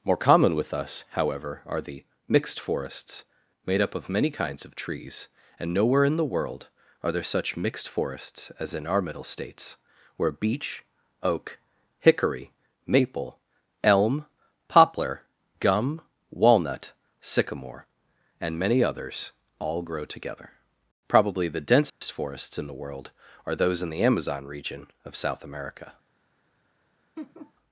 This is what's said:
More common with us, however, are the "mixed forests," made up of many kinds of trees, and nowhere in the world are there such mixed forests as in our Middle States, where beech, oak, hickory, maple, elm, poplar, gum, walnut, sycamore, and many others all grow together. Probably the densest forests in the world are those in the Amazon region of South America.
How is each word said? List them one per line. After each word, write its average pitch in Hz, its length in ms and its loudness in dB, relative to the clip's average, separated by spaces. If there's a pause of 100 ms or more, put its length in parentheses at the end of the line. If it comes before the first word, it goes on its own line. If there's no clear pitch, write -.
More 95 140 2
common 127 380 6
with 76 180 -2
us, 71 380 -6
however, 73 560 -4
are 82 140 -4
the 71 220 -12 (220)
"mixed - 320 0
forests," - 680 -6 (400)
made 98 160 2
up 101 120 -2
of 85 140 -6
many 110 220 0
kinds 71 340 -4
of 73 100 -16
trees, - 540 -10 (300)
and 85 160 -4
nowhere 123 320 4
in 147 100 2
the 156 160 -2
world 67 380 -4 (340)
are 82 80 0
there 85 120 -2
such - 340 -2
mixed 98 280 -4
forests - 720 -6
as 78 160 -6
in 76 120 -6
our 95 160 2
Middle 73 220 -8
States, - 520 -10 (400)
where 80 160 0
beech, - 520 -4 (380)
oak, 85 380 -2 (400)
hickory, 71 500 2 (360)
maple, 95 540 0 (440)
elm, 107 400 4 (460)
poplar, 80 540 4 (360)
gum, 110 400 4 (300)
walnut, 92 640 4 (260)
sycamore, 67 680 -4 (540)
and 82 180 -2
many 110 240 2
others 67 500 -4 (260)
all 80 240 -4
grow 80 240 -6
together. - 460 -12 (580)
Probably 95 400 4
the 78 100 -4
densest 127 500 2
forests - 480 -6
in 76 100 -6
the 67 120 -10
world 69 300 -10 (360)
are 80 100 -2
those 90 260 2
in 85 80 -2
the 82 140 0
Amazon 76 420 0
region 71 420 -10 (160)
of 76 120 -14
South - 280 -4
America. 71 480 -12 (1800)